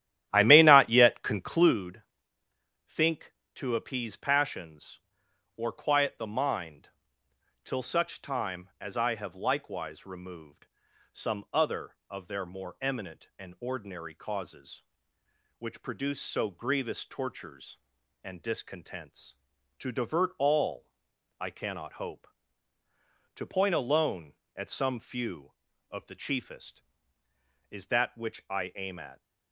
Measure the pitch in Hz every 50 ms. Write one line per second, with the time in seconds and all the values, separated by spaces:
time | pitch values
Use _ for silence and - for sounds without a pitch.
0 | _ _ _ _ _ _ - 104 104 117 143 160 160 156 147 139 127 - 117 120
1 | 120 117 - - - - 110 95 - - - 165 175 170 127 104 92 90 92 101
2 | _ _ _ _ _ _ _ _ _ _ _ _ _ _ _ _ _ _ - -
3 | 156 165 160 - - - _ _ _ _ _ - 139 127 117 110 - - 135 127
4 | 120 110 - - - 139 143 143 147 - - 98 87 80 80 73 - - - -
5 | _ _ _ _ _ _ _ _ _ _ _ - 113 117 - - - - 143 143
6 | 143 143 - _ 117 104 107 123 139 143 120 95 85 82 76 76 - - _ _
7 | _ _ _ _ _ _ _ _ _ _ _ _ _ - 139 131 127 - - 170
8 | 170 - - - - - 139 123 110 95 92 90 92 95 _ _ 98 101 95 120
9 | 117 120 117 101 104 92 87 92 101 120 139 147 - - 101 90 80 78 78 -
10 | - 98 92 90 90 90 90 82 78 73 73 _ - _ _ _ _ _ _ _
11 | _ _ _ - - 123 107 101 98 _ - 151 160 123 104 85 73 - _ _
12 | _ _ 101 98 90 - 101 101 92 87 92 95 95 90 - _ 131 135 135 117
13 | 98 85 78 _ - _ _ - 95 90 85 _ 120 123 131 123 101 101 90 87
14 | 82 80 78 _ - - 104 98 92 78 - 71 69 - - - _ _ _ _
15 | _ _ _ _ _ _ _ _ _ _ _ _ 117 117 - - - - 113 95
16 | 135 143 139 - - - - 131 117 104 87 - 113 123 143 139 123 117 104 -
17 | - _ - - 131 127 - - - 80 69 67 - - - _ _ _ _ _
18 | _ _ _ _ - 98 92 85 - 117 110 - - - - 90 85 - - 87
19 | 78 73 _ - - - _ _ _ _ _ _ _ _ _ _ - 131 113 127
20 | 120 - 156 170 185 180 - - 139 143 151 156 127 87 69 58 _ _ _ _
21 | _ _ _ _ _ _ _ _ 92 95 - - - 104 95 87 78 76 - -
22 | 101 90 78 _ - _ _ _ _ _ _ _ _ _ _ _ _ _ _ _
23 | _ _ _ _ _ _ _ - 117 - - 185 196 202 180 151 123 120 147 160
24 | 160 135 104 87 80 73 - _ _ _ _ - 101 - - - 139 131 127 117
25 | - - - 123 123 110 90 76 67 - _ _ _ _ _ _ _ _ - 101
26 | _ - 98 - - - 139 127 - - 78 65 - - _ - _ _ _ _
27 | _ _ _ _ _ _ _ _ _ _ _ _ _ _ 110 101 92 _ 123 120
28 | 123 120 _ 117 113 113 - - _ _ 98 98 92 92 _ 101 95 95 90 85
29 | 76 69 65 _ _ _ _ _ _ _